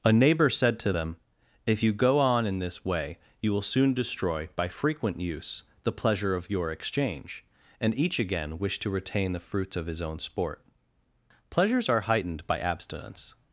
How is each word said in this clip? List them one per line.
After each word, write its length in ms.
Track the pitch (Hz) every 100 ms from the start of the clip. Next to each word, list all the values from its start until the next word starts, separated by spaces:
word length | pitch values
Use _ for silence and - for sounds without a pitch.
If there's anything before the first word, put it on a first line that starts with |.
A 80 | 113
neighbor 380 | 110 135 160 147
said 300 | - 123 113
to 140 | 101
them: 260 | 87 80 82 _ _ _ _ -
"If 160 | 107
you 100 | 110
go 260 | 104 127 143
on 280 | 131 120 110
in 140 | 95
this 240 | 90 -
way, 340 | 95 87 73 - _ _
you 80 | 110
will 120 | 101
soon 300 | - 131 135
destroy, 540 | 127 120 - 90 80 78
by 140 | - 87
frequent 500 | - 151 151 104 82
use, 460 | 87 73 - - - _
the 80 | -
pleasure 440 | - 117 104 98
of 140 | 92 85
your 220 | 98 82
exchange, 720 | 80 - - 135 78 - - _ _ _ _
and 120 | 113
each 240 | 113 180 -
again 400 | 95 90 76 80
wish 200 | 95 -
to 120 | 107
retain 420 | 95 - 104 95
the 80 | 87
fruits 340 | - 101 95
of 120 | 87 82
his 140 | 80
own 200 | 80 80
sport." 440 | - - 82 - _ _ _ _ _ _ _ _ _
Pleasures 380 | - 202 247 226
are 120 | 117
heightened 460 | 104 113 90 80 -
by 120 | 82
abstinence. 760 | 87 85 - 78 104 - - - _